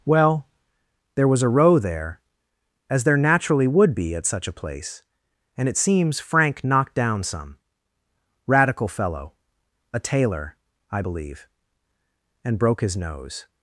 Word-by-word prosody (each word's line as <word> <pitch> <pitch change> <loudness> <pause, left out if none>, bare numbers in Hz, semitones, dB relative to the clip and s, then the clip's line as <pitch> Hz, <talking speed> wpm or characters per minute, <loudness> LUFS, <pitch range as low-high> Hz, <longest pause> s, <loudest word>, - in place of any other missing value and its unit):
"Well, 155 -1 +3 0.7
there 135 0 +3
was 130 -1 +3
a 125 - +3
row 155 +7 +6
there, 80 - -7 0.7
as 135 -2 0
there 145 +1 +4
naturally 150 -2 +3
would 185 +5 +5
be 85 -5 -5
at 85 - -8
such - - -2
a - - -8
place, - - -11 0.5
and 130 +1 -1
it - - -4
seems 180 -7 +2
Frank 155 -4 +1
knocked 135 0 +1
down 115 -6 -1
some 75 -5 -8 0.9
Radical 135 -1 +3
fellow - - -7 0.6
a - - -3
tailor, 115 - -3 0.3
I 100 -1 -4
believe 85 -7 -9 1.0
and 115 -3 -2
broke 115 +2 +1
his 100 -4 -2
nose. 80 -6 -10
130 Hz, 140 wpm, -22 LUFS, 95-150 Hz, 1.0 s, row